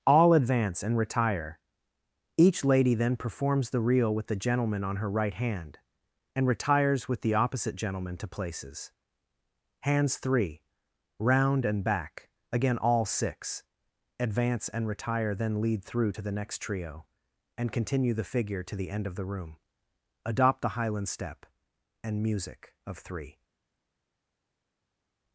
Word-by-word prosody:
All 165 +5 +9
advance 120 - +3
and 115 +4 0
retire 105 -8 0 0.8
each 170 -3 +6
lady 130 -2 +5
then 120 +2 +1
performs 135 +2 -1
the 125 - 0
reel 120 -2 +3
with 110 0 -3
the 110 - -2
gentleman 110 -1 0
on 95 0 -3
her 100 0 -3
right 105 -1 0
hand, 100 - -4 0.6
and 135 -1 +2
retires 140 +1 +3
with 125 -2 -2
the 110 -1 +1
opposite 120 -1 0
gentleman 95 -2 -5
to 105 - -8
places 85 -7 -8 0.9
hands 145 0 +2
three 105 - 0 0.6
round 135 +3 +4
and 105 -1 0
back - - -3 0.2
again 120 0 +1
all 115 0 +3
six - - -3 0.6
advance 120 0 0
and 115 0 -3
retire 110 0 -2
then 110 0 -2
lead 110 -3 -1
through 115 -4 -1
to 105 - -9
the 105 0 -5
next 105 +1 -5
trio, 85 -7 -7 0.5
and 120 -1 -3
continue 125 +1 +1
the 110 0 -2
figure 105 -4 -3
to 100 - -8
the 95 -1 -5
end 105 +1 -4
of 95 -3 -7
the 95 - -4
room. 90 -5 -8 0.7
Adopt 130 +4 +3
the 115 -2 -2
Highland 105 -4 -2
step, - - -7 0.6
and 105 -1 -3
music 105 -5 -4
of - - -8
three - - -11
110 Hz, 145 wpm, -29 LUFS, 100-125 Hz, 0.9 s, All